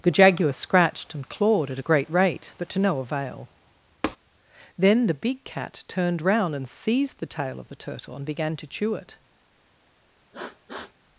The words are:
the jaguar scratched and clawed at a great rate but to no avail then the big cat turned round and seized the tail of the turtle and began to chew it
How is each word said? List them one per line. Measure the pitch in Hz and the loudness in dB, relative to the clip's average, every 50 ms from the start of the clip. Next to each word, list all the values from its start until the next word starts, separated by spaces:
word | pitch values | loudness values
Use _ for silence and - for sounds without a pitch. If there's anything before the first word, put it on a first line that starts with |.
| - | 4
the | 175 | 4
jaguar | 156 - 190 196 180 165 180 147 135 | 6 8 8 8 8 4 0 0 0
scratched | - - - - 180 175 156 - - - - - | -2 -4 2 4 4 4 4 0 -6 -14 -10 -10
and | 147 131 - | -10 -10 -10
clawed | - - 202 220 226 185 143 131 | -4 0 2 2 4 2 0 -2
at | 135 | -6
a | 131 127 | -8 0
great | - 165 143 135 - | 2 2 2 2 2
rate | 160 175 190 185 127 - - - - | 2 2 2 2 0 -4 -10 -16 -10
but | - 175 - | -10 -10 -4
to | - 185 | 0 0
no | 196 202 160 131 | 2 2 0 -2
avail | 131 120 147 139 139 127 120 113 123 - _ _ _ _ _ _ _ _ _ _ - - - _ _ _ _ _ _ _ _ - - - _ | -4 -4 -4 -4 -4 -6 -8 -12 -14 -16 _ _ _ _ _ _ _ _ _ _ -8 -8 -8 _ _ _ _ _ _ _ _ -20 -20 -20 _
then | - 180 196 214 240 247 | 2 4 4 4 4 2
the | 196 151 | 2 0
big | 135 - 240 269 262 _ | 0 -2 -4 -4 -4 _
cat | - - 151 127 - - - - | -12 -8 -8 -8 -8 -12 -16 -16
turned | - - 190 180 175 175 160 | -6 -4 -2 0 0 0 0
round | 156 185 208 233 196 165 151 | 2 2 2 2 0 0 -2
and | 139 135 | -4 -6
seized | - - - - 214 233 262 277 269 - - | -8 -10 -6 -2 0 0 0 0 -2 -4 -10
the | - - | -10 -8
tail | - - 143 131 127 127 | -6 -6 -4 -6 -6 -10
of | 120 | -12
the | - - | -14 -16
turtle | _ - 147 135 127 - - 139 | _ -10 -10 -10 -10 -10 -12 -10
and | 139 139 | -8 -6
began | 143 151 151 156 156 160 | -6 -4 -4 -4 -4 -4
to | 151 - | -6 -10
chew | 147 - - 208 220 214 | -14 -6 -4 -4 -4 -4
it | - - - - _ _ _ _ _ _ _ _ _ _ _ _ _ _ _ _ _ _ _ _ _ _ _ _ - - - - _ _ - - - - - _ _ _ _ _ | -6 -8 -14 -20 _ _ _ _ _ _ _ _ _ _ _ _ _ _ _ _ _ _ _ _ _ _ _ _ -14 -14 -14 -16 _ _ -16 -14 -14 -14 -16 _ _ _ _ _